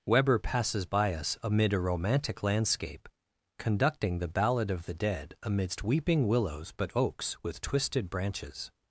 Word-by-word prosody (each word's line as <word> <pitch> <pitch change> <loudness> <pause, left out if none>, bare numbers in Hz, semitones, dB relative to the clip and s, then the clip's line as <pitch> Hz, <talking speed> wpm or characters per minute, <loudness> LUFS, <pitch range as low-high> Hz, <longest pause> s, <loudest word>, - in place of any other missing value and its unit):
'Weber 125 +2 +6
passes 110 -5 -1
by 100 0 +2
us 80 -3 -2
amid 105 -1 +3
a 100 - +3
romantic 90 - 0
landscape, 105 +1 0 0.5
conducting 110 - +1
the 90 0 -3
ballad 105 +5 +1
of 85 -2 -5
the 90 - -6
dead 90 -5 -3
amidst 100 -4 -2
weeping 145 - +2
willows 100 -10 0
but - - -3
oaks - - 0
with - - -6
twisted 135 -7 0
branches. 95 +1 -5
105 Hz, 150 wpm, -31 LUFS, 90-120 Hz, 0.5 s, Weber